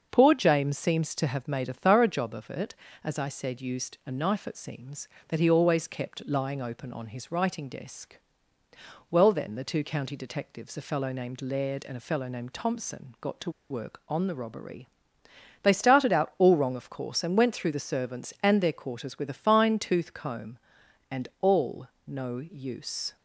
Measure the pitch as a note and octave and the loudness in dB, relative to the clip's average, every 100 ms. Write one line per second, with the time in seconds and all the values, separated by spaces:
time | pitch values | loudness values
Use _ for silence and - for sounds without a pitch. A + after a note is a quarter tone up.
0 | _ - C4+ C#4 E3+ D3 C#3 C#3+ - D#3+ | _ 6 6 8 4 4 2 0 0 0
1 | D#3 - C#3 C3 - C#3 B2 B2 F#3 G#3+ | -2 -2 -2 -2 -4 -4 -4 0 4 6
2 | A3+ - A2+ A#2 - - G3+ - - - | 4 0 -4 -8 -8 -8 -8 -10 -20 -10
3 | - D3+ C#3+ - C3+ B2 C3 B2+ - - | -8 -6 -6 -6 -6 -6 -6 -6 -8 -12
4 | - C3 E3 G#3 - - - G2+ B2+ D3 | -10 -2 -2 -2 -4 -12 -14 -14 -14 -14
5 | - - - D#3 E3 E3 E3+ E3 - - | -16 -20 -6 2 4 6 6 4 -2 -8
6 | C3 - - C#3+ C3+ C#3 A#2+ A#2 B2+ A2+ | -8 -8 -4 -2 -2 -6 -8 -8 -10 -10
7 | A2 B2+ - E3+ F#3 F3 C#3 - - - | -10 -12 -6 -2 -2 -2 -10 -12 -14 -16
8 | - - _ _ _ _ _ - - - | -20 -20 _ _ _ _ _ -20 -20 -20
9 | _ E3+ G#3 F3 - G#2+ C3 D#3+ D3 D#3 | _ 6 6 4 -4 -8 -4 -4 -2 -4
10 | C3 C#3+ B2+ - - - - - - C#3+ | -4 -8 -8 -8 -8 -14 -12 -12 -6 -4
11 | C3 B2+ B2 B2+ C3 C3+ C3+ C#3 - B2+ | -4 -6 -8 -8 -6 -4 -4 -6 -8 -12
12 | - D3+ B2+ B2 B2 - A#3 A#3 - - | -6 -4 -4 -8 -10 -6 -6 -6 -10 -12
13 | C3+ A2+ C#3+ - - - _ B2 - - | -16 -10 -10 -6 -10 -10 _ -8 -8 -14
14 | _ D#3 F#3+ C#3+ A2+ A2+ G#2 - C3 _ | _ -4 -2 -4 -8 -10 -12 -14 -16 _
15 | _ _ _ - - _ G3+ F#3+ A#3+ C#4 | _ _ _ -20 -20 _ 2 4 6 6
16 | C4+ E3 D3 _ F#3 E3 C3 B2+ - - | 6 2 2 _ 6 6 2 -2 -10 -10
17 | B2+ - E3+ G3 A#3+ - E3+ C#3+ - C#3 | -6 -4 0 4 4 2 -4 -4 -4 -4
18 | B2+ B2 - - G3+ G#3 F3 - C#3 A#2+ | -4 -8 -12 0 4 4 2 -2 -8 -8
19 | C3+ - C#3 - - A3 A3 A3 - F3+ | -10 -8 -8 -2 4 6 4 0 0 0
20 | D#3+ - D3 A#2 A2+ B2 _ _ _ _ | 0 -8 -8 -6 -10 -16 _ _ _ _
21 | _ C3 B2 _ F#3+ F#3+ A#2+ - C3 _ | _ -8 -8 _ 4 4 2 -6 -14 _
22 | - C#3 B2+ B2 D#3+ C#3+ C3 A2+ - - | -10 -8 -6 -6 -10 -10 -10 -8 -10 -10
23 | - _ | -10 _